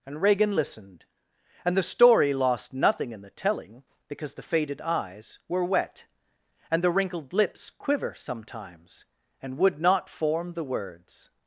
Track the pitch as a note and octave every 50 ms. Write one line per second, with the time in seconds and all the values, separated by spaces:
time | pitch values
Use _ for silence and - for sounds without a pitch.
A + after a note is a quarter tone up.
0 | _ C#3+ C#3+ D3+ F3+ G#3 G#3 F3+ G#3 G#3 G3+ E3+ C#3+ - - A#2 G2 G2 F#2 -
1 | - _ _ _ _ _ _ _ _ _ _ _ _ F3+ F3+ F#3+ F3 - - -
2 | A#3+ B3 A#3 F#3 D3+ C#3+ C#3 C3+ C3 B2+ B2 A#2 - - C3 C3 D#3 G3 A3 -
3 | D3 A#2+ A2+ G2+ G2 G2+ _ - - G3 G#3+ B2 D#2+ F2+ A2 C3 _ _ _ _
4 | _ _ D3 - D#3 C3+ - - - - F3+ D#3+ D3+ C3+ C#3 - D3+ E3 E3+ D3+
5 | G#2 F#2 F#2 G#2 A2 - - _ _ _ E3+ F#3 F3+ F3+ F#3+ D#3+ G#2+ - _ -
6 | - _ _ _ _ _ _ _ _ _ _ _ _ _ E3 E3+ E3+ F3+ E3+ F#3+
7 | G3 F3+ F3+ E3+ C#3+ B2+ F3 G3+ G#3 - - - - - _ _ - - D4 A3+
8 | C#3+ A2 F#2+ - - - B2+ A2+ G#2 - - A2+ G2+ F2+ F2 E2 E2+ - - -
9 | - _ _ _ _ _ _ _ - C3+ C3 C#3+ F#3 F#3+ D#3 D3 E3 F3+ G3 F#3
10 | - - - - D#3+ D3+ D#3 E3 F3 F3 E3 E3+ D#3 C3 C3 A2+ G2+ F#2+ E2+ E2+
11 | F2+ - - - - - _ _ _